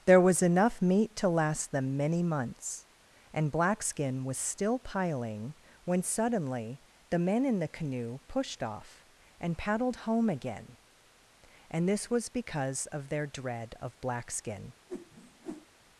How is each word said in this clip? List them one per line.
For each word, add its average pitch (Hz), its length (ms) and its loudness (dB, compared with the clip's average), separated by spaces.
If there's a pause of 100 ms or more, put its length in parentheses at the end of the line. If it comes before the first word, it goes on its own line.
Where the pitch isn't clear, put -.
There 185 160 10
was 180 200 6
enough 180 400 4
meat 190 360 4
to 196 120 2
last 156 420 0
them 135 240 0
many 160 280 0
months, - 640 -4 (440)
and 151 200 0
Blackskin 147 760 0
was 131 120 -4
still 226 420 -2
piling, 127 760 -4 (320)
when 180 160 2
suddenly 139 800 -2 (300)
the 170 80 2
men 202 260 2
in 233 140 2
the 160 80 0
canoe 127 600 -4
pushed - 360 -4
off, - 420 -10 (340)
and 170 200 -4
paddled 233 480 -2
home 226 200 2
again, 127 500 -6 (920)
and 165 180 0
this 202 220 -2
was 233 200 0
because 135 580 -4
of 139 220 -8
their 151 180 -2
dread 120 520 -8
of - 220 -10
Blackskin. 117 720 -8 (1300)